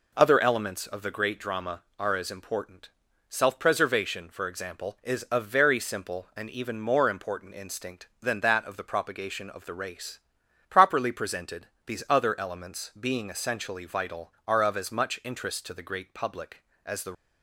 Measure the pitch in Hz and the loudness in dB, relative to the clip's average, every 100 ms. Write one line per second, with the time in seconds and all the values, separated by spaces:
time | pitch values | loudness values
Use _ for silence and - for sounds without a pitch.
0 | _ - 151 139 123 117 104 92 - 101 | _ 6 8 8 6 4 -2 -6 -8 -6
1 | 101 92 104 104 104 92 90 85 _ - | -6 0 -2 0 -4 -4 -4 -8 _ -4
2 | 101 95 90 95 - 110 - 92 - _ | 0 0 -2 -10 -4 -4 -4 -18 -20 _
3 | _ _ _ - 131 - 165 160 147 117 | _ _ _ 2 2 4 2 4 4 2
4 | 95 95 85 - 92 90 92 82 92 - | 0 -6 -10 -8 -8 -6 -10 -6 -8 -8
5 | - 127 - 123 104 131 147 123 - 104 | -4 -4 0 -2 0 4 4 4 -2 -6
6 | 92 90 - - 107 123 123 113 110 135 | -6 -8 -10 -12 -10 -8 -6 -6 2 4
7 | 127 95 - 98 95 98 95 - 92 92 | 4 0 -6 -8 -8 -16 -12 -12 -12 -16
8 | - _ 123 107 113 110 - 98 - 104 | -20 _ -2 2 4 2 0 -14 -4 -4
9 | 101 95 95 - 98 - - 87 95 87 | -4 -8 -8 -8 -10 -14 -12 -8 -10 -10
10 | - - _ _ _ _ _ 190 190 147 | -14 -16 _ _ _ _ _ 8 8 6
11 | 123 113 104 90 85 85 - _ - 107 | 0 -2 -4 -4 -6 -12 -14 _ -10 -8
12 | - 143 117 104 98 90 90 - - 107 | 2 4 4 0 -4 -6 -10 -12 -14 -6
13 | 120 127 101 87 - 113 - 92 87 98 | -2 -2 -4 -6 -4 -4 -6 -8 -4 -4
14 | 92 85 85 _ - 110 107 101 92 110 | -4 -6 -12 _ 2 4 4 2 -4 -2
15 | 127 - 127 120 98 - - 90 85 95 | -2 -2 -8 -6 -6 -6 -10 -14 -8 -8
16 | 90 - 110 92 80 - _ _ - 101 | -8 -6 -6 -6 -14 -16 _ _ -8 -6
17 | - 90 _ _ | -6 -12 _ _